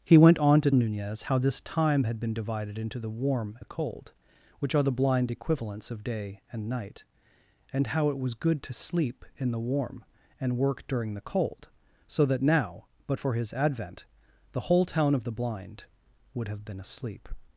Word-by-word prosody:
He 165 - +10
went 165 +1 +11
on 150 0 +7
to 145 -1 +3
Nunez 110 -4 +1
how 130 -2 +1
this 135 0 +1
time 150 -4 +2
had 115 0 -2
been 115 0 -2
divided 110 -1 -5
into 110 +2 -5
the 110 -1 -6
warm 120 -2 -2
the - - -15
cold, - - -7 0.5
which 140 -1 -2
are 145 - +6
the 140 -1 +2
blind 130 -1 +2
equivalents 115 -6 -4
of 110 -3 -8
day 100 -4 -6
and 110 -2 -6
night, 120 -5 -6 0.7
and 135 +1 +1
how 155 -2 +2
it 140 - -4
was 130 -2 -2
good 160 +4 0
to 130 - -7
sleep 140 0 -1
in 130 -3 -1
the 115 -1 -3
warm 130 +2 -3 0.4
and 125 -2 -1
work 135 0 0
during 115 -5 -2
the 100 - -8
cold, - - -3 0.4
so 150 - +3
that 130 -1 0
now, 155 +2 +2 0.2
but 135 -2 -1
for 135 -3 -1
his 115 -2 -3
advent, 135 -4 -2 0.5
the - - -4
whole 180 +1 +5
town 150 -4 +2
of 125 -5 -1
the 120 - -4
blind 110 -4 -6 0.5
would 120 -4 -4
have 105 0 -8
been 105 -3 -10
asleep. 95 - -7
125 Hz, 195 wpm, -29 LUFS, 110-140 Hz, 0.7 s, went